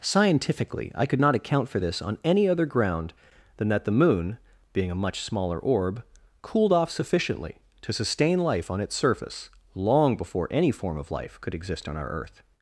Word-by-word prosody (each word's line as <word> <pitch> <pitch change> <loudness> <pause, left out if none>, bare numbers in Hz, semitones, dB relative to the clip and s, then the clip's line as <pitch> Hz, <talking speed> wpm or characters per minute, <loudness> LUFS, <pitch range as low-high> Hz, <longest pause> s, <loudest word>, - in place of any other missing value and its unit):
Scientifically 190 -9 +2
I - - +2
could 140 - +1
not 145 +1 +6
account 140 -3 0
for 100 - -3
this 90 0 -2
on 105 +1 -5
any 195 +5 +5
other 170 -2 +3
ground 90 - -1 0.4
than 110 - -1
that 105 -1 +1
the 105 - -1
Moon, 110 - +3 0.3
being 95 -2 -1
a 90 +2 -4
much 95 -1 -3
smaller 90 -6 -3
orb, 105 -2 0 0.4
cooled 215 -3 +2
off 170 -1 +4
sufficiently 175 +1 -2 0.2
to - - -5
sustain 165 +5 +2
life 155 - 0
on 90 +3 -3
its 100 - -4
surface - - -1 0.2
long 125 +7 +4
before - - -4
any - - +3
form 75 - -5
of 70 - -10
life - - -8
could - - -7
exist - - -7
on 75 - -7
our 75 -2 -6
Earth. - - -9
115 Hz, 190 wpm, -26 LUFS, -, 0.4 s, not